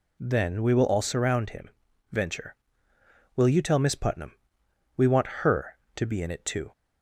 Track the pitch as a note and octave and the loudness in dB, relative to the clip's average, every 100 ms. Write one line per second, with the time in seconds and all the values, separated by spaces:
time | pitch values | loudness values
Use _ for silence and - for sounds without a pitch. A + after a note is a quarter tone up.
0 | _ _ B2 B2 F2 F#2+ A#2 B2 B2 G2+ | _ _ -2 0 0 0 2 4 4 2
1 | - B2+ B2 B2 A2 - - _ _ _ | 0 -2 0 0 -4 -10 -18 _ _ _
2 | _ A2+ F2+ - - _ _ _ _ _ | _ -4 -4 -6 -12 _ _ _ _ _
3 | _ _ _ - B2+ D#3+ - D3 C#3 - | _ _ _ 2 4 4 2 2 2 0
4 | - - D2+ _ _ _ _ _ _ - | -4 -4 -12 _ _ _ _ _ _ 2
5 | C3 C3 - - D#3+ F2 - _ _ - | 4 4 0 -2 0 0 -4 _ _ -6
6 | A2+ G#2 E2+ E2+ - - C#2 _ _ _ | -4 -4 -6 -6 -6 -6 -8 _ _ _